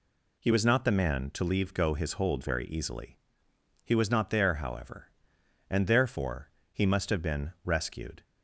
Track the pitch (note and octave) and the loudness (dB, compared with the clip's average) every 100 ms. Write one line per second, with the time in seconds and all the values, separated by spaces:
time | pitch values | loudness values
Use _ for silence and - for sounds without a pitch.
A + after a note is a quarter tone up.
0 | _ _ _ _ A#2 A2+ A2+ B2+ A#2+ G2+ | _ _ _ _ 2 4 4 2 2 2
1 | F2 C#2 C2+ - F2 F#2+ F#2+ - E2 D2 | 2 0 -4 -4 0 0 -2 0 0 0
2 | D#2 - F#2+ C#2 C2+ B1 A#1+ D#2+ - A#1 | -4 -2 -2 -2 -2 -4 -4 -6 -6 -8
3 | - _ _ _ _ _ _ _ - A2+ | -12 _ _ _ _ _ _ _ 0 2
4 | G#2 A#2 G#2 A2 F#2+ D#2 C2+ A#1 - - | 2 0 0 2 2 0 -4 -8 -12 -16
5 | - _ _ _ _ _ _ F#2+ F#2 A#2 | -18 _ _ _ _ _ _ 0 4 4
6 | B2+ - C2 B1+ - _ _ - G2 G2 | 2 -2 -6 -6 -14 _ _ -2 2 2
7 | - G2 E2 D2 D2 - - E2 - - | 0 -2 -2 -2 -4 -8 -2 -2 -2 -10
8 | - - _ _ | -14 -14 _ _